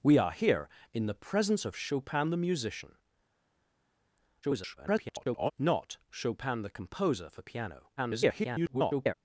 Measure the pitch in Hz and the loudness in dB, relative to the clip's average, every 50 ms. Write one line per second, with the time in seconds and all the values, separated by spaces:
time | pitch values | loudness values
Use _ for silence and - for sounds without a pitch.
0 | - 143 147 127 98 87 - - 220 208 117 80 73 - - - - _ - 117 | 8 8 8 8 6 2 0 2 2 4 4 2 0 -8 -14 -20 -20 _ -4 -2
1 | 110 104 104 _ - - - 202 214 196 214 196 - 101 - - - - 147 135 | 0 0 -2 _ -6 0 0 0 2 2 0 0 0 -4 -6 -6 -4 -2 -2 -2
2 | 135 - - 147 147 160 170 175 175 175 180 147 113 104 - - - 71 - _ | -2 -2 0 0 0 2 0 0 0 0 0 0 -2 -6 -6 -8 -14 -16 -20 _
3 | _ _ _ _ _ _ _ _ _ _ _ _ _ _ _ _ _ _ _ _ | _ _ _ _ _ _ _ _ _ _ _ _ _ _ _ _ _ _ _ _
4 | _ _ _ _ _ _ _ _ - 143 139 - - - - - - - 202 220 | _ _ _ _ _ _ _ _ -2 -2 -2 -2 -4 -12 -14 -10 -2 0 0 0
5 | - - - - - 135 120 - - 196 _ - 135 170 147 85 - - - _ | 0 -6 -14 -4 -4 -4 -2 0 -2 -2 _ 0 2 2 2 0 -2 -8 -18 _
6 | _ _ - - - 120 110 - - 135 123 117 104 104 _ - 95 - - - | _ _ -14 -4 -4 -4 -4 -2 -4 -6 -4 -4 -6 -8 _ -12 -12 -12 -4 -2
7 | 202 180 127 87 85 73 - - - - - 120 113 98 73 65 - _ _ - | 0 0 0 0 -4 -14 -16 -18 -18 -10 -8 -6 -6 -6 -8 -14 -20 _ _ -6
8 | 131 117 110 117 - - - - 220 127 120 160 170 - 127 127 147 95 143 139 | -4 -4 0 2 2 2 2 2 -4 -2 0 -2 -2 -2 0 0 0 2 0 0
9 | - 127 87 _ | -2 -4 -6 _